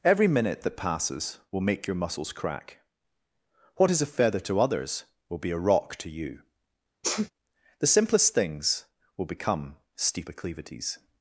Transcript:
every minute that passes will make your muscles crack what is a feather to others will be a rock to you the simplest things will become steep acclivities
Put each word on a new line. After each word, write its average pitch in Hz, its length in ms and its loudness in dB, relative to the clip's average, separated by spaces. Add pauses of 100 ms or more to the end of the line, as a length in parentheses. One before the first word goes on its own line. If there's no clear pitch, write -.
every 196 240 6
minute 120 360 2
that - 140 -2
passes 82 600 -4 (140)
will 95 100 -2
make 98 240 0
your 95 100 -2
muscles 85 380 -4
crack - 460 -8 (960)
what 185 160 6
is 165 120 2
a 147 40 2
feather 113 360 2
to 98 200 0
others 90 420 0 (240)
will 85 120 -6
be 90 120 -2
a 85 80 -2
rock 95 380 2
to - 120 -12
you 78 340 -8 (1400)
the - 80 0
simplest 214 480 4
things 78 500 0 (320)
will 92 100 -2
become 76 500 -2 (200)
steep - 320 -4
acclivities - 720 -10 (220)